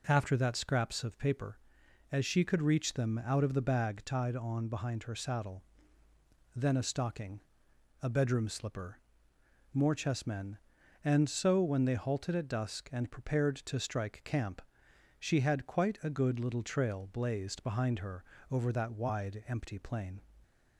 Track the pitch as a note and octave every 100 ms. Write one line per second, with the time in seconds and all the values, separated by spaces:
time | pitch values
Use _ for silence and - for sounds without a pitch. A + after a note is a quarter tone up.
0 | - C#3+ - C3 B2+ A#2+ - C3 A#2 -
1 | A#2 - C#3 C3+ G2+ - - - - _
2 | _ C#3 C3 F3+ F3 F3+ D3+ D#3 - -
3 | A2+ A2+ A#2 C#3 C#3+ C3+ B2 B2 A2+ G2+
4 | - C3 B2 B2 A#2 A2+ A2+ A2+ A#2+ A2+
5 | - A2+ - A#2+ G#2 F#2+ - - - -
6 | _ _ _ _ _ B2 C#3 C3 A#2+ -
7 | A#2+ - G2+ G2+ _ _ _ _ _ _
8 | C3+ A#2+ C3 B2 G#2+ - G#2 - F2+ -
9 | _ _ _ _ _ _ _ C3+ C#3+ D3
10 | D3 B2 - G2+ G2 G#2 _ _ - _
11 | D3 D3 D3 - F#3+ F#3+ F3 C#3 C3 B2
12 | C3+ C#3 - E3+ C#3+ A#2 G#2+ - - B2
13 | A#2+ - - D3+ D3 C3+ - C3 - B2
14 | G#2+ - - D3 G#2 F#2 - _ _ _
15 | _ _ - D#3+ C3 C#3+ - - G3 G#3
16 | D#3 C3+ C3 B2 A#2+ A#2+ A2 - B2 F#2+
17 | F#2+ A#2+ A#2+ G#2+ F#2+ - A#2+ G#2+ B2+ A2+
18 | G2 F2+ - - - C3 A#2+ A#2+ A#2 A2
19 | A#2 G#2+ G2 G#2 A2 A#2+ - G2+ - A#2
20 | F#2+ F#2+ - - - _ _